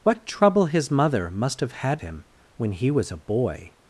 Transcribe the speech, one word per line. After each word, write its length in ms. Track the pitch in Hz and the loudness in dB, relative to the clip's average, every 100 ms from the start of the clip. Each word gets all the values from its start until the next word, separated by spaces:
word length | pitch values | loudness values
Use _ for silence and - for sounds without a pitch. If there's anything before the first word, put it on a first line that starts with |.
What 220 | 214 226 | 2 0
trouble 400 | - - 208 196 | -6 2 4 4
his 240 | 175 165 139 | 2 0 2
mother 400 | 139 151 120 87 | 2 4 2 -2
must 300 | 95 127 - | -2 -4 -2
have 120 | 123 | -6
had 300 | - 131 147 | -4 -4 -4
him 260 | 82 78 - _ _ - | -6 -12 -16 _ _ -6
when 160 | 113 | -4
he 180 | 90 127 | 0 0
was 220 | 143 101 | 0 -2
a 40 | 85 | -8
boy! 560 | - 110 113 76 90 _ | -2 0 0 -4 -16 _